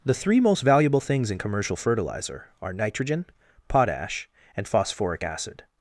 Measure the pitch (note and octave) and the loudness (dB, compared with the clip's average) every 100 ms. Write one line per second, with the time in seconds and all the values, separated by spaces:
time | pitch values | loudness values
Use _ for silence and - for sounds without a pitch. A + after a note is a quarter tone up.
0 | C3 B2 F#3 A#3+ A#3 G3 C3 C#3 D3+ C#3 | 0 0 2 4 4 4 4 6 6 2
1 | - C#3 A2+ F#2 G#2+ G2+ G2 F2+ - A2+ | 0 -2 0 -4 -2 -2 -2 -2 0 0
2 | D#2+ - - C2+ - _ F#2+ F#2 G#2+ - | -2 -6 -10 -12 -18 _ -10 -4 -4 -2
3 | C3+ D#3 F3+ _ _ _ _ C3+ A#2 C2+ | -4 -4 -6 _ _ _ _ 2 2 -2
4 | E2 - - _ _ - G2+ G#2+ G2 - | -6 -10 -12 _ _ -10 0 0 0 -2
5 | F#2+ E2 E2+ D#2+ - - _ _ | -4 -2 -6 -8 -12 -14 _ _